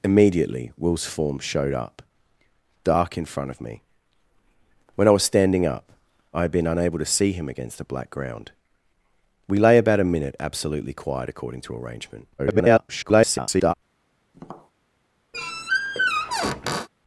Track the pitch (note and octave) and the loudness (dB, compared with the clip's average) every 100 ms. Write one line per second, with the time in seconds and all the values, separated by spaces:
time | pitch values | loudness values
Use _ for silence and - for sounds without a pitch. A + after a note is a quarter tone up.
0 | G2 G2+ G#2 F2 - B1 A#1+ - E2 E2+ | 4 6 6 4 -2 -4 -10 -4 -2 -2
1 | - - D2 C#2 - D#2 C#2 C2 G#1 - | -4 -4 -4 -4 -4 -2 -2 -4 -8 -14
2 | _ _ _ _ _ _ _ _ - E2 | _ _ _ _ _ _ _ _ 0 2
3 | E2+ - D#2 - C2+ B1+ A1+ A1 _ _ | 2 -4 -8 -8 -8 -10 -14 -14 _ _
4 | _ _ _ _ _ _ _ _ _ - | _ _ _ _ _ _ _ _ _ 4
5 | G#2 G2+ - G#2+ F#2+ F#2 E2+ A#1+ _ _ | 6 6 4 2 4 2 0 -4 _ _
6 | _ _ _ E2 E2+ F2 E2 E2+ F2 D#2+ | _ _ _ -4 -2 0 0 0 -2 -2
7 | D2+ - G2+ F2+ D2 B1+ A#1+ - C2+ C2+ | -4 0 0 0 -8 -8 -12 -12 -10 -10
8 | B1 - C2 A1+ - _ _ _ _ _ | -8 -10 -8 -10 -16 _ _ _ _ _
9 | _ _ _ _ - G2+ A2 A#2+ A2+ G#2 | _ _ _ _ -2 4 6 6 4 2
10 | F#2 E2+ C#2 - D2 - D#2 D2 - C#2 | 2 0 -2 -6 -8 -6 -6 -6 -8 -10
11 | - C2 B1 - A#1+ B1 - A#1 A#1+ A#1 | -8 -8 -8 -10 -12 -12 -12 -12 -12 -14
12 | - A1 - - C#2 G2+ A2+ A2+ _ - | -16 -18 -20 -4 0 4 6 4 _ -12
13 | - G#2+ A2+ - A#1+ F#2 F2+ - _ _ | 4 6 6 0 0 2 2 -2 _ _
14 | _ _ _ - - - _ _ _ _ | _ _ _ -20 -20 -20 _ _ _ _
15 | _ _ _ C6+ C6+ C6+ C6+ C6+ C6+ C6+ | _ _ _ -14 -12 -12 -4 -2 -2 -2
16 | C6+ C6+ C6+ A5 E5+ - - - - _ | -2 -2 -4 -4 -4 -4 -4 -6 -8 _